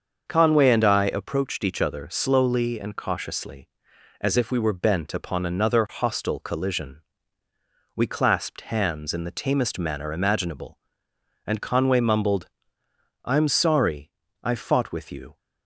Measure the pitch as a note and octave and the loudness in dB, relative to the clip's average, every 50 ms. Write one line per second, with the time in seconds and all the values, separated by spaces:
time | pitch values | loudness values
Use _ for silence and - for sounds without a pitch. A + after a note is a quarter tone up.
0 | _ _ _ _ _ - - E3 E3 D#3 D#3 D3+ C#3 C3 A#2 A2+ A2 G#2 G2+ G2+ | _ _ _ _ _ -2 4 4 4 6 6 6 6 6 6 6 6 6 6 6
1 | G2+ G2+ - - - - - C#3 C#3 - - - A2+ F#2+ E2+ - F#2 D2+ D2 D2 | 4 2 0 -2 -6 -2 -4 -4 -2 -2 -4 -2 -2 -4 0 0 -2 -2 -2 -6
2 | C#2+ F2+ - - - C3+ C3+ C3 C3 B2 B2 B2 A#2+ A#2+ A#2+ G#2+ - G#2 G2+ - | -10 -8 -8 -6 0 2 2 4 4 2 2 0 0 -2 -4 -4 -6 -8 -8 -6
3 | - G2 F2+ - - - - - - D2+ C#2+ C2+ C#2 _ _ _ _ _ _ _ | -4 -4 -4 -4 -4 -8 -8 -10 -10 -10 -14 -14 -18 _ _ _ _ _ _ _
4 | - _ _ _ - G#2 G2 B2 A2+ - C3 B2 A2 A2 G2 F2+ - A2 G2 F2 | -20 _ _ _ -2 0 2 2 0 2 0 2 2 0 0 2 2 2 2 2
5 | D#2 - - F2 - - F#2+ F2+ F2+ F2 F2 F#2 G#2+ A2 A2+ A#2 G#2+ - - - | 0 -4 -8 -8 -6 -4 -2 -2 -2 0 0 0 0 2 2 2 0 0 -2 -2
6 | - A#2 - - - - D2+ C#2 _ - F2 D#2+ F2+ G2 F2 D#2+ D2+ C2+ C#2 D2+ | -2 -2 -2 -2 -4 -4 -4 -4 _ -6 -4 -2 -2 -4 -4 -4 -8 -8 -12 -18
7 | _ _ _ _ _ _ _ _ _ _ _ _ _ _ _ _ _ _ _ - | _ _ _ _ _ _ _ _ _ _ _ _ _ _ _ _ _ _ _ -2
8 | A#2+ A#2 - - C3 A#2 G2 - - - _ - - - A2+ A2 G2+ F2+ D#2 D2+ | -2 -2 0 0 2 2 2 2 -2 -10 _ -14 -10 -4 -2 0 0 0 -2 -4
9 | D2+ D2+ - E2+ E2+ E2+ - - - C3+ C#3 C#3+ B2+ - - - E2+ D#2+ D2+ C#2+ | -8 -6 -6 -6 -6 -6 -8 -6 -4 -2 0 0 0 -2 -2 -4 -4 -4 -4 -4
10 | D2 D2+ D#2 E2+ F#2+ G2 G#2+ G2+ F#2 E2+ D#2 C2+ - - - _ _ _ _ _ | -6 -6 -4 -2 0 0 0 0 -2 -6 -6 -8 -10 -14 -14 _ _ _ _ _
11 | _ _ _ _ _ _ _ _ _ - A2 G#2+ - - B2 B2+ C3 C3 B2+ B2 | _ _ _ _ _ _ _ _ _ -6 -6 -6 -4 -2 0 0 2 4 2 2
12 | A#2+ A2+ G#2+ G#2+ G2+ G#2 G2+ F#2+ - _ _ _ _ _ _ _ _ _ _ _ | 2 2 2 2 2 0 0 0 -2 _ _ _ _ _ _ _ _ _ _ _
13 | _ _ _ _ _ - C3 D3 D#3 D3 - - - E3 D#3 D3 A#2 F2 D2+ C#2+ | _ _ _ _ _ 0 0 2 2 2 0 2 2 2 4 4 2 2 0 -4
14 | C#2 _ _ _ _ _ _ _ - A#2+ B2 A#2+ - - D3+ B2+ A#2 - - E2 | -12 _ _ _ _ _ _ _ -4 -4 -4 -4 0 2 2 2 2 -2 -6 -8
15 | - - - C2+ C2 - - _ _ _ _ _ _ | -8 -8 -12 -12 -12 -14 -20 _ _ _ _ _ _